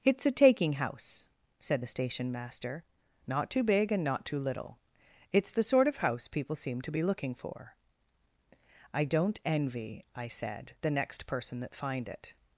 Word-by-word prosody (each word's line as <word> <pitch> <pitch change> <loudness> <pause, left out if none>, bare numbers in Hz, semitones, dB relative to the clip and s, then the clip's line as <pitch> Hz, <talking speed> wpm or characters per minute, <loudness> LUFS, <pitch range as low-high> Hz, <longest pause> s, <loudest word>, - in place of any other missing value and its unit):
"'It's 265 -1 +4
a 285 - +5
taking 245 - +7
house,' 135 -4 -3 0.3
said - - +1
the 125 - -7
station 125 0 0
master; 125 +4 -6 0.4
'not - - -2
too 260 - +2
big 210 -1 +3
and 195 -6 +1
not 135 -2 -2
too 145 - -3
little. 135 -2 -6 0.5
It's 200 0 +6
the 225 - +2
sort 260 +5 +6
of 285 - -2
house 120 0 0
people 150 +1 -4
seem 130 -4 -1
to 160 - -5
be 160 +1 -1
looking 170 -9 -2
for.' - - -13 1.2
"'I 150 +1 +2
don't 165 +9 +1
envy,' 125 -9 -3
I 120 -1 -8
said, 110 -3 -4
'the 155 - 0
next 140 -1 -1
person 125 -1 -2
that 125 - -10
find 130 -5 -5
it. - - -12
145 Hz, 175 wpm, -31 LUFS, 125-195 Hz, 1.2 s, taking